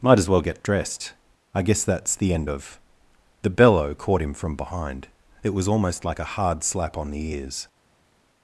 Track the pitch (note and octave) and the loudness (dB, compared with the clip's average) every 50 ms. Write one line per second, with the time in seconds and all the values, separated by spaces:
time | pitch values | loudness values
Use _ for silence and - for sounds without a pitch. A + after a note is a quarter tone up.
0 | - B2+ C3 G#2+ F2+ G2+ F#2+ F2+ D2+ E2 D#2+ - - - G2+ F#2 D2 - - - | 8 8 6 6 6 4 2 2 2 0 -6 -4 -2 0 0 0 -2 -4 -8 -10
1 | - - - _ _ _ _ _ _ _ - G2+ F#2+ G#2 G#2 - - - F#2+ - | -12 -14 -14 _ _ _ _ _ _ _ -4 -2 2 2 2 2 2 -2 -2 -2
2 | - - - - G#2 F#2 F2 E2 D2+ D2 D2 C#2 - - - - _ _ _ _ | -2 -6 -2 0 0 0 2 0 -2 -4 -6 -8 -10 -16 -20 -20 _ _ _ _
3 | _ _ _ _ _ _ _ _ - G#2 F#2 A2 A#2+ B2 G#2 E2 D2 D2 D2+ - | _ _ _ _ _ _ _ _ -4 -2 4 6 8 8 8 4 2 -2 -6 -6
4 | - - G2 F2+ D#2 D2 C#2 - - E2+ D2 C2+ C#2 - F#2 F2+ D#2+ C#2+ C2 C2+ | -2 0 0 0 0 -4 -6 -6 -6 -6 -6 -6 -8 -8 -6 -8 -6 -6 -8 -10
5 | - - _ _ _ _ _ - - G#2+ F#2+ F#2+ F2+ G2+ G#2+ A2 G2 F2+ E2+ - | -14 -16 _ _ _ _ _ -6 -4 -2 -2 0 0 2 2 2 2 0 -2 -2
6 | - F2+ D2 - D#2+ - - - G2+ F2+ E2 D2+ - - - F#2+ E2+ D#2 - D#2 | -6 -6 -6 -6 -8 -8 -4 -2 0 0 -2 -2 -4 -4 -2 -2 -4 -4 -6 -8
7 | D2 D2 D2 D2+ D#2 D#2+ D#2 C#2+ C2+ C2 C2 - - _ _ _ _ _ _ _ | -8 -6 -6 -6 -6 -6 -6 -8 -8 -10 -10 -12 -14 _ _ _ _ _ _ _
8 | _ _ _ _ _ _ _ _ | _ _ _ _ _ _ _ _